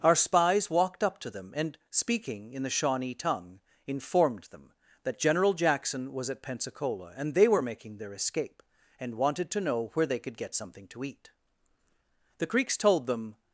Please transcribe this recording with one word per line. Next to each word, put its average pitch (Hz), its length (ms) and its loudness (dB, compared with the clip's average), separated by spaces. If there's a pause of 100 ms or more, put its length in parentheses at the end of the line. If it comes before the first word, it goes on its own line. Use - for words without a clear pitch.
Our 165 120 6
spies 180 520 4
walked 180 360 2
up 190 160 -2
to - 100 -8
them, 98 260 -12
and 156 220 -4 (140)
speaking 120 600 -4
in 135 100 -6
the 131 80 -4
Shawnee 131 420 -2
tongue, 98 460 -4 (260)
informed 139 600 2
them 69 260 -20 (320)
that 123 160 -4
General 180 340 4
Jackson 143 580 0
was 131 180 -6
at 131 120 -6
Pensacola, 117 760 -6
and 143 200 -6
they 196 120 8
were 208 140 4
making 110 360 -8
their 101 160 -10
escape, - 500 -6 (360)
and 120 180 -8
wanted 147 340 0
to 208 100 -2
know 120 320 0
where 160 140 2
they 131 120 0
could 117 180 -10
get 107 180 -8
something 98 340 -10
to 120 160 -10
eat. - 260 -14 (1080)
The 165 80 -4
Creeks 240 300 -2
told 175 300 2
them 113 300 -6 (180)